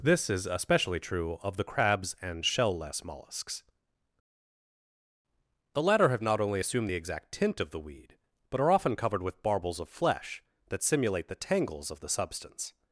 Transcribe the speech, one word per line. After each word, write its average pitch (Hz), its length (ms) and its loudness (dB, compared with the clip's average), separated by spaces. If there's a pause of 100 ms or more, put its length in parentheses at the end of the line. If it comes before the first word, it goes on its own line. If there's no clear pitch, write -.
This 160 280 2
is 92 160 0
especially 90 520 0
true 82 440 -4
of 95 140 -4
the 101 60 -2
crabs 104 600 2
and 85 200 -6
shell 110 320 2
less 78 280 -8
mollusks. - 580 -10 (2000)
The 151 100 0
latter 196 260 6
have 120 140 2
not 110 180 4
only 101 180 2
assumed 107 320 0
the 92 60 0
exact 82 380 -6
tint - 280 0
of 85 120 -2
the 82 80 -6
weed, 76 360 -14 (360)
but 120 80 -2
are 147 100 4
often 180 260 4
covered 101 280 -2
with 90 180 -6
barbels 90 380 0
of 85 100 -8
flesh - 540 -2 (260)
that 98 140 -4
simulate 107 460 2
the - 60 -6
tangles 82 540 -2
of 78 100 -8
the 76 100 -10
substance. - 640 -6 (180)